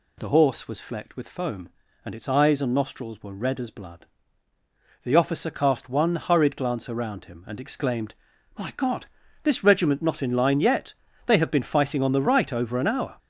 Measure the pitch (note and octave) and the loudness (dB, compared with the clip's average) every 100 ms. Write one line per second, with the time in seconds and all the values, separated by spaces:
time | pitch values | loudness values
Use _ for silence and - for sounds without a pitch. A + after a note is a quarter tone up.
0 | _ - G2 D3 D3 - - A2+ - A2 | _ -10 2 4 4 2 -10 -12 -8 -10
1 | - - A#2+ - F3 G2 E2+ _ _ _ | -10 -14 -12 -6 -6 -6 -12 _ _ _
2 | A#2+ A2+ - C3+ D3 C#3+ C3 C3 C3+ - | -12 -10 0 2 4 2 0 0 -2 -6
3 | A#2 A2 G2+ G2 B2+ C3 A#2 - F2+ E2+ | -12 -10 -12 -4 -4 -4 -8 -10 -14 -16
4 | _ _ _ _ _ _ _ _ _ _ | _ _ _ _ _ _ _ _ _ _
5 | B2 D3 E3 D#3+ E3 - C#3 C3 - C3 | 4 4 4 -4 -6 0 0 0 -2 0
6 | E3+ F3 - F3 D3 - B2+ A#2+ - A#2 | 0 -2 2 4 4 2 -2 -2 -4 -6
7 | A2+ G2 - E2+ F#2 G#2+ C#3+ - C3+ A#2+ | -4 -8 -12 -16 -10 -10 -10 -4 -2 -2
8 | G#2+ - _ _ _ - F3+ - C4 F#3+ | -6 -10 _ _ _ -10 -10 -2 -2 -2
9 | - _ - - - - G3 G3 D#3 C#3+ | -8 _ -20 -4 -2 2 4 4 4 2
10 | D#3+ - C3 B2 C3 C#3+ G3 C4+ - - | 0 0 0 2 4 4 2 0 -6 -20
11 | _ _ - G3+ D3+ D3 A2 D3+ C#3 C#3+ | _ _ 2 2 4 0 2 0 2 0
12 | C3+ C3+ C#3+ C4+ - A#2+ A#2 B2 D#3+ C4 | 2 2 2 2 0 -2 -2 0 0 -2
13 | B2 - | -6 -10